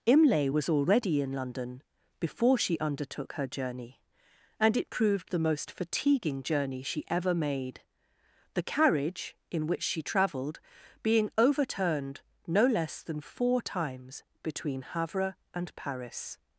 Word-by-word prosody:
Imlay 240 - +7
was 150 +2 +1
already 165 +2 +4
in 135 -1 -2
London, 125 -1 -5 0.4
before 240 - +3
she 175 -7 +1
undertook 145 -2 -4
her 140 -2 -3
journey, 125 -1 -6 0.6
and 220 +1 +5
it - - 0
proved 205 -5 +1
the 175 - +1
most 160 -2 0
fatiguing 180 - 0
journey 135 -3 -1
she 150 +2 -3
ever 180 +1 +1
made; 140 -6 -2 0.7
the - - +1
carriage, 185 - +2 0.2
in 155 -3 -1
which 175 - -1
she 160 - 0
travelled, 155 -6 0 0.4
being 220 -1 +3
overturned 190 - +2 0.3
no 200 +9 +5
less 170 - 0
than 155 -2 -5
four 245 +10 0
times 130 - -5 0.2
between 145 -4 -4
Havre 170 +7 -2 0.2
and 175 -1 -5
Paris. 125 -4 -6
160 Hz, 135 wpm, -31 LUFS, 135-195 Hz, 0.7 s, Imlay